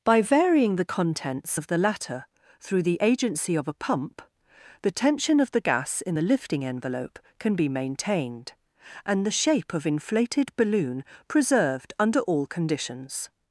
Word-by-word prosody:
By 225 0 +6
varying 280 - +4
the 185 - 0
contents 160 -3 -2
of 160 - -6
the 170 - 0
latter 205 +3 -1 0.4
through 190 -3 0
the 175 0 +1
agency 220 - +2
of 155 - -2
a 155 - -4
pump - - -4 0.6
the 200 - +1
tension 290 +4 +3
of 265 - +1
the 235 - +1
gas - - 0
in 175 -4 -3
the 155 - 0
lifting 165 - 0
envelope 125 -1 -6 0.2
can 220 -3 0
be 165 -5 +1
maintained, 135 - -4 0.5
and 200 0 +1
the 215 - 0
shape 280 - +2
of 165 -2 -3
inflated 225 - 0
balloon 200 - 0 0.3
preserved 245 - +2
under 220 +5 +3
all 155 - 0
conditions. 135 -5 -4
180 Hz, 155 wpm, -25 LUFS, 145-230 Hz, 0.6 s, By